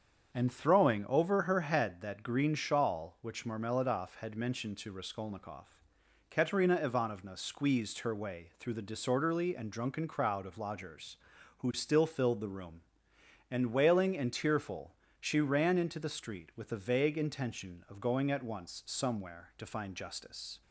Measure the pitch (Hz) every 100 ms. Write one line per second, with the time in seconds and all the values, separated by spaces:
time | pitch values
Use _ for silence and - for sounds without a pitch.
0 | _ _ _ 123 123 - 151 190 156 107
1 | 101 139 170 202 170 190 147 156 107 87
2 | 104 101 113 120 151 151 - 147 127 82
3 | 82 _ 117 - 117 110 117 123 127 101
4 | 90 - 110 107 120 127 110 98 110 95
5 | 92 - 110 98 - 71 - _ _ _
6 | _ _ _ - 165 196 180 180 143 120
7 | 113 101 98 92 - - 143 127 104 -
8 | 120 104 104 85 85 _ - 113 101 110
9 | - 127 160 170 180 - 110 113 123 -
10 | 160 - 117 101 95 110 104 101 90 78
11 | - - - - - _ 123 - - 151
12 | 160 - 123 110 107 95 87 82 _ _
13 | _ _ - - _ 123 123 123 151 180
14 | 190 180 123 - 156 151 - 90 71 _
15 | _ _ - 151 147 143 165 180 170 156
16 | 151 - - 95 80 - 110 107 98 123
17 | 151 151 151 135 123 - 95 87 - 98
18 | 120 127 139 143 120 104 87 - - -
19 | 131 110 92 85 85 - 120 113 101 92
20 | 90 - - - - - _